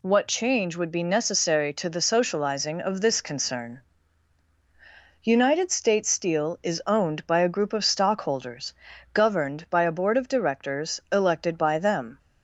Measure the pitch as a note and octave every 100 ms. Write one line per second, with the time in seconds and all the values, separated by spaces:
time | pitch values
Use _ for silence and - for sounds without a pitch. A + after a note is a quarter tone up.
0 | F#3+ G3 - - A#3+ B3+ F3+ E3 E3+ E3+
1 | F3 G#3 - F#3+ - D3+ D3 D3 F3 E3
2 | - A3+ B3 D#3+ C#3+ C#3 D3+ E3 F#3+ F#3+
3 | A3 A3 - C#3+ - B2 A#2 B2 _ _
4 | _ _ _ _ _ _ _ _ - -
5 | _ _ A3 A#3 B3+ D#4+ F#4 - - G#3+
6 | - - F#3+ D#3 D3+ E3+ F3+ E3 - A3
7 | E3+ D3+ - E3+ F3+ F3+ G#3 A3 G3+ -
8 | F#3+ G#3+ - C3+ B2 A#2 - _ - -
9 | - - A3 F#3+ C#3+ D3 E3+ F3 E3+ D#3+
10 | F#3+ A#3+ B3+ C4 E3+ C3+ C#3+ C#3 D#3+ -
11 | _ G3+ F#3 D#3+ F3 E3 D#3 D#3 G3+ F#3
12 | A#2 - _ _